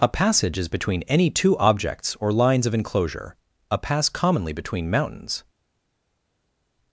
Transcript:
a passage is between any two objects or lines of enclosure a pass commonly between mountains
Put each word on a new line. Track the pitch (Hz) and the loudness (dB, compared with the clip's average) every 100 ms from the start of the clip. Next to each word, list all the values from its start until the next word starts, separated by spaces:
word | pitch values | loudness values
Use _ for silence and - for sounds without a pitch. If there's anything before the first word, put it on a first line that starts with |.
a | 120 | 0
passage | - 202 220 92 95 | 2 2 2 0 -2
is | 85 | -4
between | 98 - 90 | -2 -2 -2
any | - 151 175 | 0 2 2
two | - 190 185 | 2 2 4
objects | 104 104 76 - - - | 4 2 -4 -6 -10 -2
or | 107 | 0
lines | 107 123 131 | 4 4 4
of | 117 | 2
enclosure | 113 104 104 85 - 52 - _ _ _ | -2 0 0 -2 -4 -14 -18 _ _ _
a | 104 | -6
pass | - 147 151 | -2 -2 -2
commonly | - 175 156 82 | 0 0 2 0
between | 76 - 90 82 | -6 -6 -4 0
mountains | 117 147 - - - _ _ _ _ _ _ _ _ _ _ _ _ _ _ _ | 0 -2 -8 -10 -10 _ _ _ _ _ _ _ _ _ _ _ _ _ _ _